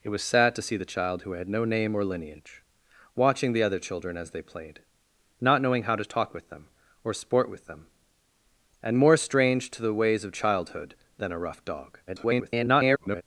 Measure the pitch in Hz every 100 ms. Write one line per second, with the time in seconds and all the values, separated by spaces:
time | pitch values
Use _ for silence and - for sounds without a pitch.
0 | 107 104 - 120 120 117 - 107 92 -
1 | 90 90 98 87 90 107 113 110 107 104
2 | 98 90 78 76 - - _ _ _ _
3 | _ - 131 131 131 113 107 95 - 90
4 | 87 87 82 85 - 87 78 - _ _
5 | _ _ _ _ 123 139 131 123 110 110
6 | 104 117 107 85 _ 78 78 _ _ _
7 | 110 104 - 123 110 98 - 78 82 _
8 | _ _ _ _ _ _ _ _ 113 120
9 | 147 160 - 135 131 127 - - 113 107
10 | 113 110 98 - 107 98 82 80 73 -
11 | _ - 95 85 85 - - 76 69 -
12 | - 92 117 123 - 117 120 139 131 -
13 | - 92